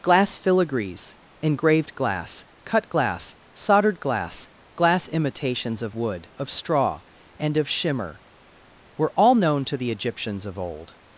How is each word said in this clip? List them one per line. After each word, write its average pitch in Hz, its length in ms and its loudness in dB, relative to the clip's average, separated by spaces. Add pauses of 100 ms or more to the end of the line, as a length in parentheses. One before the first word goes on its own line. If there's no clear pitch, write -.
Glass 185 320 4
filigrees, 139 760 0 (300)
engraved 156 500 2
glass, 98 500 -4 (220)
cut - 240 0
glass, 113 460 -2 (180)
soldered 202 460 2
glass, 104 500 -4 (260)
glass 170 320 2
imitations 127 760 -2
of 107 120 -8
wood, 107 440 -4
of 139 120 -8
straw, 120 520 0 (360)
and 151 200 -2
of 147 100 0
shimmer, 120 540 -4 (760)
were 151 200 0
all 233 180 6
known 151 300 2
to 139 120 -4
the 123 140 -2
Egyptians 104 540 -6
of 92 120 -8
old. 85 380 -8 (220)